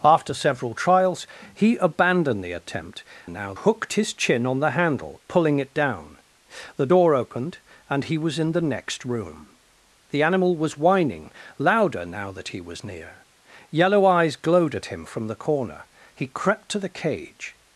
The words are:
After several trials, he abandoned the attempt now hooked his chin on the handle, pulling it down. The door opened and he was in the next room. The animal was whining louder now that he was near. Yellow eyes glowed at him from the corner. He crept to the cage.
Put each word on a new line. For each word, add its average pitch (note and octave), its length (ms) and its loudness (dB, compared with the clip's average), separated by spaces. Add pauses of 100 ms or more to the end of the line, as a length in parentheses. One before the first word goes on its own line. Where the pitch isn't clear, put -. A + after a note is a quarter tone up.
After D#3 300 4
several C3 400 -2
trials, F#3 540 2 (260)
he A3 240 4
abandoned F3 680 2
the F2+ 100 -6
attempt E2+ 500 -10 (240)
now G2 260 -10
hooked - 400 0
his G#3+ 200 -2
chin B2+ 340 0
on C3 120 0
the D3 120 2
handle, B2+ 560 -2
pulling D#3 320 2
it C3 140 -6
down. F#2+ 460 -4 (580)
The C#3 100 0
door F3 280 6
opened B2+ 460 -4 (300)
and C#3 160 -2
he D#3+ 120 -4
was D#3 220 -2
in D#3+ 140 0
the E3+ 80 0
next C3+ 420 -6
room. F2 540 -8 (520)
The C#3+ 140 0
animal F3+ 320 2
was D#3 220 -4
whining D3 560 0 (260)
louder D3+ 460 0
now G2 260 -10
that F#2+ 180 -14
he G2 120 -10
was F2 240 -14
near. E2+ 400 -16 (440)
Yellow F#3+ 360 4
eyes E3+ 320 4
glowed D#3+ 380 2
at G2 100 -6
him E2 200 -10
from A2 220 -8
the A2 80 -6
corner. A#2+ 500 -4 (300)
He C3+ 120 -6
crept - 420 -2
to G#3+ 100 -4
the F#3+ 100 -6
cage. - 680 -8 (180)